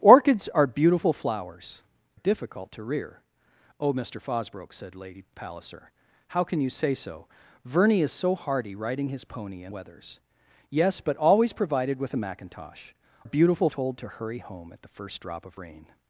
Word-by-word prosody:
Orchids 250 0 +10
are 150 -2 +7
beautiful 160 +6 +3
flowers, 90 - -7 0.3
difficult - - -3
to - - -12
rear.' - - -6 0.6
'Oh, 145 -1 +1
Mister 130 -3 -6
Fosbroke,' 115 -3 -6
said 95 - -11
Lady 95 0 -15
Palliser, - - -12 0.4
'how 175 +1 0
can 170 -4 -2
you 130 - 0
say 140 +1 0
so! - - -9 0.4
Vernie 185 - +5
is 150 - 0
so 180 0 +1
hardy 135 - -4
riding 125 +7 -4
his 135 -2 -8
pony 100 -6 -11
in 95 +3 -14
weathers.' 95 -3 -14 0.5
'Yes, 175 +6 +2
but 145 -4 -1
always 205 +8 +5
provided 140 -9 -1
with 135 -2 -5
a - - 0
mackintosh 95 -3 -11 0.3
beautiful 170 +2 +3
told 130 -3 -4
to - - -10
hurry 115 +1 -8
home 90 -7 -15
at - - -22
the - - -24
first 100 -1 -9
drop 85 -2 -10
of 95 0 -17
rain. 80 -4 -16
130 Hz, 170 wpm, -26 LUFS, 95-160 Hz, 0.6 s, Orchids